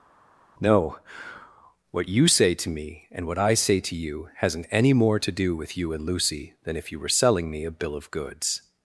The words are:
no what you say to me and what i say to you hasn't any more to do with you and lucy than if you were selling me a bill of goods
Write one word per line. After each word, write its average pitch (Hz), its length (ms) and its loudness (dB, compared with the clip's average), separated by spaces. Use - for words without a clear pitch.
no 98 380 4
what 90 180 -4
you 127 200 4
say 95 280 4
to - 140 -6
me 78 420 -10
and 87 160 -8
what 85 100 -4
i 107 180 4
say 95 260 2
to - 140 -8
you 78 400 -8
hasn't 82 360 -2
any 123 220 4
more 110 260 4
to - 120 -2
do 90 240 0
with 78 220 -10
you 85 140 -4
and 78 140 -6
lucy 80 480 -4
than 80 120 -6
if - 160 -10
you 80 80 -12
were 76 100 -8
selling 92 400 2
me 76 160 -6
a 82 60 -6
bill 78 240 -6
of 71 160 -12
goods 71 500 -6